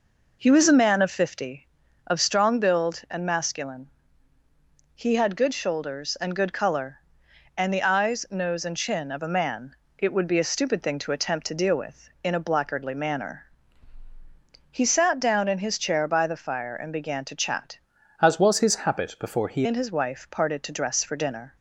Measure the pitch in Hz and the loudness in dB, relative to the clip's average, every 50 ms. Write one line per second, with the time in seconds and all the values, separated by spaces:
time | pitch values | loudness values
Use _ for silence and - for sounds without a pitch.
0 | _ _ _ _ _ _ _ _ - 254 269 320 302 320 294 262 233 214 202 196 | _ _ _ _ _ _ _ _ 4 6 8 8 8 8 8 8 8 6 6 4
1 | 196 185 - - 180 156 - - 139 127 131 139 _ _ _ _ _ _ _ _ | 4 2 2 0 0 0 0 -10 -10 -10 -10 -16 _ _ _ _ _ _ _ _
2 | _ - 175 160 - - - 202 202 220 240 240 208 185 180 170 165 170 165 - | _ -4 0 0 0 2 4 4 4 4 4 4 4 4 4 4 2 0 -2 -6
3 | - _ 185 175 180 175 170 165 160 - - - 143 135 131 127 135 143 _ _ | -12 _ -8 -4 -2 0 -2 0 -2 -4 -6 -6 -8 -10 -10 -12 -16 -20 _ _
4 | _ _ _ _ _ _ _ _ _ _ _ _ _ _ _ _ _ _ _ - | _ _ _ _ _ _ _ _ _ _ _ _ _ _ _ _ _ _ _ -4
5 | - 233 233 226 233 208 185 175 247 285 - - - 190 165 156 147 147 135 139 | 0 0 2 4 2 0 2 2 0 0 0 -2 -2 -2 -2 -2 -4 -6 -8 -8
6 | 147 - - - 180 180 180 190 196 185 - - 208 190 160 139 131 135 139 _ | -6 -8 -6 -4 -4 -4 0 0 0 -2 0 0 0 2 2 0 -4 -6 -12 _
7 | _ _ _ _ _ _ _ - _ _ _ - 185 190 190 190 - 190 190 196 | _ _ _ _ _ _ _ -20 _ _ _ -2 0 0 0 2 2 2 2 2
8 | 202 220 240 220 - - 202 185 180 175 170 170 - 175 170 - - - 220 170 | 2 0 -2 -4 -6 -8 -6 -4 -2 -2 -2 -4 -4 -6 -6 -4 -4 -2 -2 -4
9 | 147 139 135 147 160 160 175 185 170 139 117 110 123 139 - _ _ _ _ - | -4 -6 -6 -6 -4 -2 0 0 0 -2 -4 -6 -10 -16 -18 _ _ _ _ -4
10 | 202 190 - 196 185 170 180 170 165 - - - 277 262 226 175 - 160 143 143 | -2 0 0 0 0 2 2 2 2 0 0 -2 0 0 0 -2 -2 -4 -4 -4
11 | - - 143 143 - - 170 156 - - 160 160 185 196 175 135 - - - _ | -4 -4 -4 -4 -2 -2 -2 -4 -4 -8 -4 0 0 2 2 0 -2 -8 -12 _
12 | - - _ _ - 180 175 175 165 170 160 151 143 - 147 135 135 131 135 139 | -20 -20 _ _ -4 -2 -2 -2 0 0 0 0 0 -2 -6 -6 -6 -6 -6 -4
13 | 151 151 147 135 104 - - 147 - _ _ _ _ _ _ _ - - - - | -2 -2 -2 -4 -4 -8 -12 -14 -18 _ _ _ _ _ _ _ -20 -18 -16 -16
14 | - - - - - - - - _ _ - _ _ _ _ - 247 226 - 330 | -16 -14 -16 -16 -18 -18 -20 -20 _ _ -20 _ _ _ _ -2 0 2 4 4
15 | 339 359 311 262 254 233 214 208 202 196 196 185 196 220 214 - - - 170 156 | 4 2 2 2 2 2 2 2 2 0 0 -2 -2 -4 -4 -4 -2 0 0 0
16 | 151 151 165 160 165 160 165 - - - 131 127 120 120 120 - 143 160 156 156 | 2 2 2 0 2 0 -2 -6 -6 -6 -6 -6 -6 -8 -10 -10 -10 -6 -8 -6
17 | 147 156 143 135 139 - 147 - - - 123 - - _ - _ _ _ _ _ | -6 -4 -6 -6 -8 -10 -6 -6 -4 -4 -4 -6 -8 _ -20 _ _ _ _ _
18 | _ _ _ _ 165 160 160 - 185 214 208 - 233 220 - - - 156 - - | _ _ _ _ 4 4 6 6 4 4 6 4 2 2 2 0 0 -2 -2 -2
19 | 90 - - _ - - - 123 107 101 - 139 131 233 233 240 262 233 185 151 | -4 -6 -6 _ -10 -4 -2 -2 -4 -2 -2 -2 0 0 0 -2 -4 -4 -2 -4
20 | 135 123 135 - - _ - - 165 151 151 143 - - 151 - 143 120 - - | -4 -4 -6 -12 -16 _ -2 -2 0 0 0 -6 -8 -10 -6 -4 -4 -2 -2 -2
21 | - - 151 143 156 139 120 113 120 139 _ _ | -2 -4 -4 -2 -2 -4 -4 -8 -12 -16 _ _